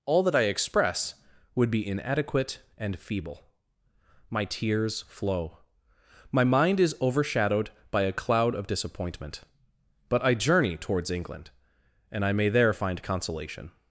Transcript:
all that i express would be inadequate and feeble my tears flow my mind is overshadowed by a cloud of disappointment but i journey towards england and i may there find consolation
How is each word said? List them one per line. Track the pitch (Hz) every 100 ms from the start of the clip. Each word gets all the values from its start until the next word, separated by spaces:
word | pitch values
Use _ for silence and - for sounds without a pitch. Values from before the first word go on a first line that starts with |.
all | - 165
that | 190
i | 147
express | 107 101 - 214 110 - - - - - _
would | - 120
be | 110 98
inadequate | 98 - 143 147 135 135 - _ -
and | 107 90
feeble | - 101 76 73 _ _ _ _ _ _ _ - -
my | 110
tears | 101 - 110 107 110 -
flow | - - 98 92 80 - _ _ _ _ _ - -
my | 131
mind | 123 131 165 190
is | 170 -
overshadowed | 131 131 143 123 104 104 110 - _
by | 104
a | 98
cloud | - - 113 117
of | - 101
disappointment | 101 - - 90 - 73 - - _ _ _ _ _ _
but | 120
i | 127
journey | 120 110 180 117 80
towards | - 92 80
england | 90 82 71 - _ _ _ _ _ _
and | 107
i | 101
may | 101 104
there | 117 117
find | 101 98 90
consolation | - 95 - 78 78 - 87 _ _